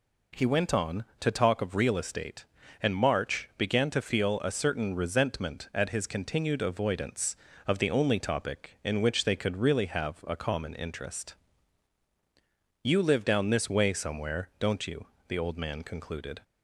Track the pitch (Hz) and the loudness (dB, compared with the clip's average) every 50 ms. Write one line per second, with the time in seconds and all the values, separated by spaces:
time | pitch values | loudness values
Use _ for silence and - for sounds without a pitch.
0 | _ _ _ _ _ _ - - 131 120 135 156 175 - - 104 85 80 85 101 | _ _ _ _ _ _ -2 0 2 4 4 2 2 2 2 0 0 0 -4 -6
1 | 110 _ _ _ - 120 104 - 123 113 113 - 104 90 95 98 117 127 107 87 | -8 _ _ _ 0 0 4 6 4 4 4 2 -2 -2 0 2 2 2 2 0
2 | 85 - - 82 80 76 - - - _ _ _ - - - - - 107 95 95 | -4 -4 -6 -8 -8 -8 -12 -16 -20 _ _ _ -20 -20 -10 -2 0 0 2 4
3 | 113 139 123 98 101 - - - - - _ - 107 95 - 123 139 151 - - | 4 6 6 4 2 0 -4 -6 -6 -12 _ -4 -2 2 4 2 2 2 0 -4
4 | - - - 110 101 101 104 - - 92 - - - 147 - - 110 98 92 87 | -2 0 0 2 2 2 0 0 -2 -4 -2 0 0 0 0 0 -2 -2 0 -2
5 | 90 87 92 127 139 131 - - 92 82 76 - - - - 104 101 - - 110 | -2 2 2 2 2 2 0 -4 -6 -6 -6 -8 -14 -6 -2 -2 -2 0 0 -4
6 | 95 - - 101 95 - - 160 160 151 147 135 - 92 90 - 104 107 92 71 | -4 -2 -4 -6 -6 -2 -4 -2 -2 -2 -2 0 -2 -2 -2 -2 -2 -2 0 -2
7 | 78 - - - - - - _ - - - - - - 98 95 107 82 87 131 | -4 -8 -6 -4 -4 -4 -6 _ -20 -20 -20 -8 -2 -2 0 0 0 2 2 2
8 | 147 143 117 92 - - 80 71 - 71 71 - - - - _ - 101 104 104 | 4 4 2 0 0 -2 -4 -2 -4 -6 -8 -8 -12 -20 -20 _ -2 -2 0 2
9 | 107 - - - - 107 98 - - 98 90 92 113 143 147 127 101 80 - 87 | 2 2 2 2 0 0 0 0 -2 -4 -2 2 2 2 2 2 0 -2 -2 -2
10 | 78 76 76 - - - 85 - - - 104 82 78 78 78 - 85 82 80 - | -2 -2 -6 -8 -6 -6 -6 -4 -2 -2 -2 -2 -4 -6 -8 -8 -8 -8 -8 -8
11 | 69 65 - - - - - _ _ _ _ _ _ _ _ _ _ _ _ _ | -10 -10 -10 -10 -12 -14 -18 _ _ _ _ _ _ _ _ _ _ _ _ _
12 | _ _ _ _ _ _ _ _ _ _ _ _ _ _ _ _ _ 120 160 196 | _ _ _ _ _ _ _ _ _ _ _ _ _ _ _ _ _ 2 2 2
13 | 185 156 147 120 101 117 107 104 98 104 113 113 - - 101 104 104 98 92 - | 4 4 2 4 4 2 2 4 4 2 2 2 0 2 2 4 4 4 2 0
14 | - 78 76 76 76 76 76 87 92 _ _ _ 101 107 107 98 - - 82 80 | -4 -6 -6 -4 -4 -4 -4 -4 -4 _ _ _ 0 0 0 0 -4 -8 -8 -10
15 | - _ _ _ _ _ 92 87 85 85 80 85 82 78 73 76 76 - - 82 | -12 _ _ _ _ _ -2 -2 -2 -2 -4 -4 -4 -4 -6 -6 -8 -8 -10 -10
16 | - - 85 73 69 71 71 - _ _ _ _ | -8 -8 -8 -8 -8 -10 -12 -12 _ _ _ _